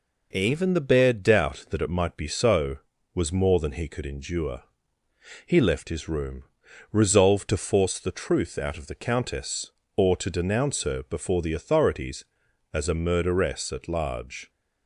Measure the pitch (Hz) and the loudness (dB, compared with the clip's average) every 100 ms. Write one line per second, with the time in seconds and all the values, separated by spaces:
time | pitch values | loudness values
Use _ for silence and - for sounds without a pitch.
0 | _ _ _ 98 101 151 185 175 139 127 | _ _ _ 0 0 2 0 0 4 6
1 | 127 113 95 107 73 71 - 80 78 90 | 6 4 4 4 4 -4 -8 -4 -2 0
2 | 85 - 76 - 120 90 69 67 _ _ | -2 -4 -8 0 2 2 0 -6 _ _
3 | _ - 80 92 95 90 76 73 78 - | _ -4 -2 2 4 4 2 -6 -8 -8
4 | 69 69 67 85 73 62 _ _ _ _ | -10 -10 -6 -4 -4 -8 _ _ _ _
5 | _ _ - - - 175 104 71 - 80 | _ _ -20 -20 0 2 4 0 -4 -8
6 | - 78 67 67 - _ _ - - 104 | -4 -4 -4 -10 -18 _ _ -20 -2 2
7 | 104 104 95 101 - 98 - 101 95 - | 6 6 6 4 0 -4 0 0 2 -2
8 | 92 - - 175 - - 71 73 71 - | -8 -10 -2 -2 -2 -4 -6 -8 -14 -10
9 | - 120 123 69 - - - _ _ - | -4 -4 -4 -8 -8 -10 -10 _ _ 2
10 | 92 90 98 85 90 107 143 - - 65 | 2 2 -2 -4 -2 -2 -2 -4 -4 -6
11 | - 82 - 90 82 78 - 156 117 - | -6 -8 -2 -2 0 -6 0 2 2 0
12 | 64 - - _ _ _ _ 80 76 82 | -10 -12 -18 _ _ _ _ -4 -2 -2
13 | 85 87 87 90 80 - - 67 - 82 | 0 0 2 0 0 -4 -10 -10 -6 -4
14 | 73 60 62 - - _ _ _ | -4 -6 -10 -16 -18 _ _ _